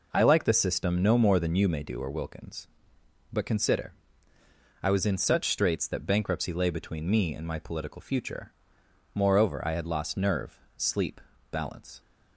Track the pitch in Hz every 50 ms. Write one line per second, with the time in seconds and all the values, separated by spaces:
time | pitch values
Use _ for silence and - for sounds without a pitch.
0 | _ _ - - 110 127 156 165 - - - - - 92 - - - 90 87 90
1 | 92 104 117 120 113 104 98 87 80 82 82 95 101 92 80 73 73 69 64 60
2 | 65 67 73 76 71 - - - - - - - - - _ _ _ _ - _
3 | _ - _ _ _ _ - 107 101 - 117 104 - - 120 - - - - _
4 | _ _ _ _ _ _ _ _ _ _ _ _ _ _ _ _ - 95 98 98
5 | 104 107 98 90 - - - - - - - - 104 90 82 - - - - 69
6 | 73 92 98 107 104 - 90 - - - 82 87 90 90 80 82 - - 82 78
7 | 78 90 107 113 95 82 67 - 82 82 80 80 - - 82 80 76 - - -
8 | - - 135 127 - - - - - - _ _ _ _ _ _ _ _ _ _
9 | _ _ _ 101 98 98 95 101 110 95 73 67 - 78 82 85 80 82 82 76
10 | 76 - - 90 95 101 87 67 55 - - _ _ _ _ - - - - 101
11 | 92 - - - - - _ _ _ _ - 78 76 65 - - - - - -
12 | _ _ _ _ _ _ _